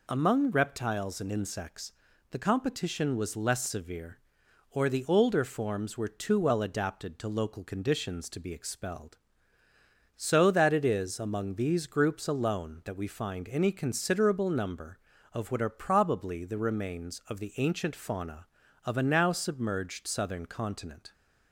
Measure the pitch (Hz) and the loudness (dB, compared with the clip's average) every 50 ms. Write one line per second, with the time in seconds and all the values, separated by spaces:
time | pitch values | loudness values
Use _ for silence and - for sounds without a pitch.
0 | _ - 131 131 151 180 240 277 285 269 180 139 139 139 - - 123 117 107 104 | _ -4 -2 2 4 4 4 4 2 2 4 2 2 2 -2 -4 -2 -2 0 0
1 | 98 98 92 - 101 95 104 107 101 - - - 85 82 _ - - - _ _ | -2 -4 -4 -6 -4 -2 0 -2 -2 -2 -4 -8 -10 -10 _ -12 -14 -14 _ _
2 | _ _ _ _ _ _ - 127 - 196 233 262 - 269 - - - 170 - - | _ _ _ _ _ _ -10 -2 2 2 2 2 2 -2 -4 -2 -4 -4 -2 0
3 | 156 143 131 110 107 101 - 110 107 120 123 123 - - - 104 85 85 87 85 | 0 2 2 0 0 -2 -2 0 2 2 2 2 0 -4 -4 -6 -6 -6 -8 -8
4 | 82 82 82 _ _ _ _ _ _ _ _ _ _ _ - 139 139 139 127 131 | -8 -12 -16 _ _ _ _ _ _ _ _ _ _ _ -2 0 0 2 0 0
5 | 127 147 175 202 233 247 208 156 127 - - - 113 107 104 101 107 107 - - | 2 4 6 6 6 6 4 2 0 0 -4 -4 -2 -2 -2 -2 -4 -4 -4 -4
6 | 110 101 - _ - - 208 208 175 147 123 107 107 98 98 107 98 95 - _ | -4 -4 -4 _ 0 2 2 4 6 4 4 4 2 0 0 0 -2 -2 -2 _
7 | - 92 80 - - 107 107 110 110 104 - 104 92 - 101 95 95 131 156 - | -10 -12 -10 -6 -6 -2 0 0 0 -2 -4 -10 -10 -8 -6 -2 0 0 0 0
8 | - 98 90 85 82 - - 92 82 90 82 78 - - - _ - 92 85 - | -2 -6 -6 -6 -8 -10 -12 -10 -8 -8 -10 -8 -10 -12 -10 _ -8 -8 -8 -10
9 | 76 78 - _ _ _ _ _ _ _ _ _ _ _ _ _ _ _ _ _ | -12 -18 -20 _ _ _ _ _ _ _ _ _ _ _ _ _ _ _ _ _
10 | _ _ _ - - - 165 156 175 196 185 175 160 151 151 156 139 127 107 98 | _ _ _ -8 -2 4 6 8 8 8 8 6 6 6 6 4 4 4 4 4
11 | 92 92 - - 113 104 104 101 98 98 95 98 120 147 170 175 151 - - 147 | 0 -2 -4 -6 -4 -2 -2 -2 -2 -2 -2 0 2 2 2 0 0 -2 2 4
12 | 147 156 156 - - - 147 135 117 113 104 92 82 78 78 82 - 101 95 95 | 4 4 4 0 -4 -2 0 2 2 2 2 0 -4 -6 -10 -12 -10 -10 -6 -4
13 | 101 101 - - 110 101 92 90 90 - 123 147 180 196 190 - - 131 110 - | -4 -6 -4 -6 -6 -4 -4 -6 -6 -4 0 2 2 2 0 0 -4 -2 -2 -2
14 | - - 185 190 214 208 202 180 196 185 165 127 104 92 90 78 80 80 87 _ | -2 0 2 4 4 4 4 2 0 0 2 0 0 -2 -4 -6 -10 -14 -16 _
15 | _ _ _ _ _ - - 123 107 - 127 113 113 110 - - - - 190 202 | _ _ _ _ _ -8 -6 -6 -4 -2 0 0 0 -2 -2 -6 -2 4 4 4
16 | 214 170 127 92 - 92 87 85 87 92 110 104 110 113 110 104 98 92 87 85 | 6 4 0 -2 -2 -6 -4 -6 -4 -4 -2 0 0 0 0 0 -2 -4 -4 -6
17 | 85 87 - - _ - 113 101 107 101 - - 131 156 170 - - 165 - - | -8 -10 -10 -12 _ -10 -8 -8 -8 -8 -4 0 0 0 0 0 -4 -6 -6 -8
18 | - - 110 92 87 80 78 80 - _ _ _ _ _ _ _ _ 123 117 131 | -6 -6 -4 -4 -4 -6 -8 -12 -18 _ _ _ _ _ _ _ _ -4 0 0
19 | 131 135 151 165 175 175 156 - - - 151 131 117 107 101 95 95 90 - - | 2 4 4 4 4 2 0 -2 -4 -6 -4 -2 -2 -2 0 -2 -4 -6 -10 -10
20 | _ - - - 104 92 95 87 82 - - - 113 104 98 - - 82 73 82 | _ -6 -4 -4 -2 -4 -4 -8 -8 -10 -6 -6 -4 -4 -4 -6 -10 -12 -14 -14
21 | _ - _ _ _ _ _ _ _ _ | _ -20 _ _ _ _ _ _ _ _